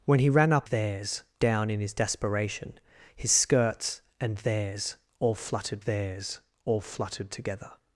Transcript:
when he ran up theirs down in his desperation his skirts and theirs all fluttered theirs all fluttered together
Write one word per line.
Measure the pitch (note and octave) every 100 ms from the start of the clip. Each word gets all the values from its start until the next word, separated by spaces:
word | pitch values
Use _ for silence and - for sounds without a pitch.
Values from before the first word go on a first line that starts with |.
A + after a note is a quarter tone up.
when | - C#3
he | C#3
ran | C#3+ D#3
up | D3
theirs | - A2+ G#2+ G2 G#2 - _ _
down | A#2+ A2 G#2+
in | G#2
his | G2+
desperation | - G#2+ - G#2+ G#2 G#2 - - - _ - - -
his | A#2+
skirts | - - C3 A2+ - - - _ _
and | A#2 G#2
theirs | A#2+ G#2+ G2+ G2+ - - _ _
all | A#2+ G#2+
fluttered | - G#2+ - G2+
theirs | - G#2 G2 F#2+ G2 - _ _
all | - A2
fluttered | - - G2 - G2
together | - G#2+ G2 - - _